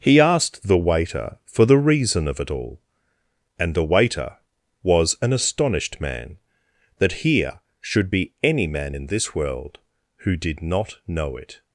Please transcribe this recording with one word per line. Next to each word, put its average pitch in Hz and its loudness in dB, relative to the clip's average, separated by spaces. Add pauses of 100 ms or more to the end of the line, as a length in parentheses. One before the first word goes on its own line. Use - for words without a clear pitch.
He 139 6
asked 160 2
the 95 4
waiter 82 -2
for - 4
the 139 8
reason 143 0
of 69 -6
it - -8
all, 64 -8 (760)
and 85 -2
the 85 2
waiter 87 0 (440)
was 85 4
an 117 0
astonished - -2
man 65 -10 (580)
that - -2
here 110 0 (200)
should 98 -2
be 92 -2
any 147 0
man 71 -6
in 69 -8
this 104 -4
world 69 -6 (400)
who 95 -2
did 80 -6
not 90 -4 (100)
know 76 -4
it. - -18 (160)